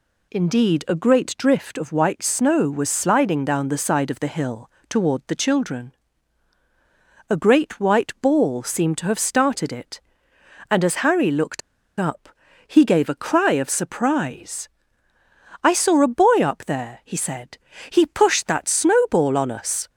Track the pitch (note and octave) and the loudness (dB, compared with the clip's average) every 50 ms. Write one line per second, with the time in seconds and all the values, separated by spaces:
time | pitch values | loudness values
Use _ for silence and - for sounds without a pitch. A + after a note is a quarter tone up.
0 | _ _ _ _ _ _ - G3+ F3+ E3+ F#3+ A#3 A#3+ G3+ E3 D3+ - - F3+ E3 | _ _ _ _ _ _ -4 -2 -2 0 2 2 2 2 0 0 -2 -4 -4 -2
1 | - A#3 C4 B3+ - - - - - C4 C#4 F#3+ - - - - D#3 - D#3+ D3+ | 2 2 2 2 2 -2 -8 -2 2 2 2 0 -2 -10 -10 -10 -10 -4 -2 0
2 | D#3 F3+ - _ - - - - B3 C#4 E4 D#4+ F#3+ C#3+ C#3+ C#3+ C#3+ - - - | 0 0 -2 _ -6 -6 -2 0 0 2 2 2 0 -2 -2 -4 -4 -4 -4 -2
3 | - F3+ G#3 C4 C#4+ G3+ E3 C#3+ C#3 C#3+ C#3+ C#3 C#3 C3+ D3 C#3+ - - E3 D3 | 0 2 2 2 2 0 0 -2 0 -2 -2 -2 -2 -4 -4 -4 -2 -2 0 0
4 | C#3 C3 C3 - - C#3+ - E3 C#3+ B2+ A#2 A2 A#2 _ _ _ _ _ - A3+ | 0 -2 -4 -6 -6 -6 -4 -4 -6 -6 -6 -10 -14 _ _ _ _ _ -2 0
5 | F#3+ D#3 C3+ C3 _ - E3 - - C4+ C#4 C#4+ B3 - C#3 B2 B2 C3+ _ _ | 0 0 -2 -2 _ -8 -6 -4 -2 0 0 0 -2 -4 -8 -10 -10 -14 _ _
6 | _ _ _ _ _ _ _ _ _ _ _ _ _ _ _ _ _ _ _ _ | _ _ _ _ _ _ _ _ _ _ _ _ _ _ _ _ _ _ _ _
7 | _ _ _ _ _ _ G#3 D#3+ - G3+ B3 D#4 D4+ _ - - G3+ F#3+ G3+ A3 | _ _ _ _ _ _ -4 2 4 4 4 4 2 _ -6 -4 0 2 2 2
8 | - - - _ - C4+ D4+ D#4 A#3 D3 B2 B2 B2+ - - - E3+ D#3+ D#3+ - | 0 -2 -12 _ 0 2 2 4 2 0 -2 -6 -6 -6 -2 -2 0 0 -2 -2
9 | E3+ F#3 A3 - - - - C4 C4+ C#4 B3+ - F3 - B2 B2 - _ - - | -4 -4 -4 -2 -4 0 0 2 2 2 0 -4 -6 -8 -8 -12 -14 _ -20 -20
10 | _ _ _ _ _ _ _ _ _ _ - - - _ G#3+ F#3+ F3 F3 - - | _ _ _ _ _ _ _ _ _ _ -20 -20 -4 _ 0 2 2 0 0 0
11 | - C#4+ F4+ F4+ D4 E3 C#3+ D3 D#3 - - - _ _ _ _ _ _ _ - | 0 0 2 2 0 0 0 0 -2 -4 -6 -18 _ _ _ _ _ _ _ -4
12 | G3 E3 - _ _ - _ _ _ _ _ _ _ _ - D#4 C#4+ - F#3 D#3+ | -4 -4 -4 _ _ -20 _ _ _ _ _ _ _ _ 4 4 4 6 4 2
13 | D3 - C#3+ _ - - - E4 G4 F4+ F#3 C#3 C3+ - - - F#3+ _ - - | 2 0 -4 _ -4 0 0 2 2 2 2 0 -2 -2 -4 -6 -6 _ -6 -4
14 | A#3 C4 D#4 C#4+ F3 C3 A#2 - - - - - - _ _ _ _ _ _ _ | -2 0 0 0 -2 -4 -8 -12 -16 -14 -14 -14 -14 _ _ _ _ _ _ _
15 | _ _ _ _ _ _ _ _ _ - - - - D4+ F4+ - - G4 F4 C#4+ | _ _ _ _ _ _ _ _ _ -20 -18 0 0 0 2 2 2 2 4 4
16 | C#4+ B3+ A#3+ - F#4 A4+ A#4+ F#4+ G3+ C#3+ - _ - - D3+ C3 B2 A#2 A#2+ - | 4 2 4 4 4 4 6 4 2 0 -2 _ -6 -6 -6 -6 -6 -10 -14 -20
17 | _ - - E3 - - C3+ B2 B2 _ - _ _ _ - - - - - F4 | _ -10 -8 -6 -6 -8 -8 -10 -14 _ -20 _ _ _ -20 -20 -20 0 2 2
18 | E4 - _ - G#4 F#4+ - - - - E3 - - - - - - E4 G#4 B4 | 2 2 _ 2 2 4 4 -2 -2 -2 -4 -2 -2 -4 -4 0 2 4 4 4
19 | A#4+ - - F3 D3 C#3 C3+ C#3 C#3 B2+ A2+ - - - - - - _ _ | 2 2 2 2 2 2 0 0 -2 -2 -6 -8 -8 -8 -8 -8 -8 _ _